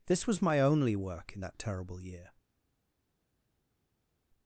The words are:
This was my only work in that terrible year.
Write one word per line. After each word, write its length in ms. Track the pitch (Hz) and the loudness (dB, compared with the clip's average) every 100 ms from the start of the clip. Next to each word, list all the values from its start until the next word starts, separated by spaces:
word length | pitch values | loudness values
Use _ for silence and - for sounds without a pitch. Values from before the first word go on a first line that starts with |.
| - | 2
This 180 | 180 | 0
was 160 | - 196 | 2 2
my 180 | 180 147 | 2 4
only 360 | 139 156 127 | 6 4 4
work 400 | 101 95 82 - | 0 -4 -8 -12
in 60 | 101 | -10
that 200 | 90 - | -12 -8
terrible 400 | 117 92 90 90 | -6 -6 -8 -12
year. 320 | 92 90 87 _ _ _ _ _ _ _ _ _ _ _ _ _ _ _ _ _ _ _ _ _ | -12 -16 -20 _ _ _ _ _ _ _ _ _ _ _ _ _ _ _ _ _ _ _ _ _